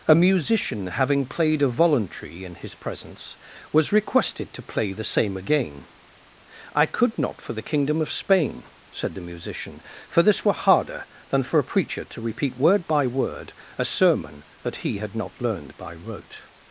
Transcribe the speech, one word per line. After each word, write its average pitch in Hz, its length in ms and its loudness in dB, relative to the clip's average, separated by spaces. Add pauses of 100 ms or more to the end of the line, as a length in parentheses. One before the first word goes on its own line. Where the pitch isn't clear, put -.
A 160 80 8
musician 170 720 2
having 131 400 0
played 156 340 0
a 143 60 4
voluntary 117 760 0
in 90 120 -8
his - 180 -10
presence, - 640 -12 (340)
was 151 200 4
requested - 640 0
to - 100 -12
play 107 300 -2
the 104 100 -6
same 104 340 0
again. 95 480 -2 (880)
"I 151 140 4
could - 320 0
not 107 200 -2
for - 140 -8
the 110 160 -6
kingdom 147 320 0
of 151 100 -2
Spain," 165 520 0 (260)
said - 240 -4
the 87 140 -8
musician, 87 560 -10 (260)
"for 170 140 4
this 190 200 4
were 202 140 2
harder 87 480 2 (240)
than 135 140 2
for 156 160 2
a 131 120 -2
preacher 110 320 0
to - 180 -10
repeat 123 360 -2
word 165 300 4
by 147 180 2
word 120 480 -2 (240)
a 127 80 0
sermon 92 580 2 (200)
that 123 140 -4
he 120 200 -4
had 101 180 -6
not 95 240 -4
learned 95 380 -2
by 85 160 -8
rote." 92 540 -12 (240)